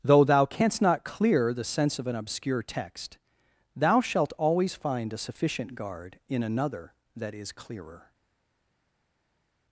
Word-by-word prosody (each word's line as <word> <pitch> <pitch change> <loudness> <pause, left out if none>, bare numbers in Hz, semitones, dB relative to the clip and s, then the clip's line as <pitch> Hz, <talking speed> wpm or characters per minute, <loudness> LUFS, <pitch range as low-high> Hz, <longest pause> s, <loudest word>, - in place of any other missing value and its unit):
Though 145 0 +9
thou 140 -1 +6
canst 220 +8 0
not 175 -6 +4
clear 200 - +2
the 120 -1 -6
sense 145 +3 -1
of 130 - -7
an 125 - -2
obscure 115 +3 -4
text - - -9 0.6
thou 235 +4 +4
shalt 150 - -1
always 170 +4 +1
find 125 -7 -4
a - - -7
sufficient 150 0 -5
guard 95 -4 -11
in 130 -3 -2
another 115 - -4 0.2
that 110 -2 -8
is 105 -1 -10
clearer." - - -15
135 Hz, 140 wpm, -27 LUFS, 110-155 Hz, 0.6 s, Though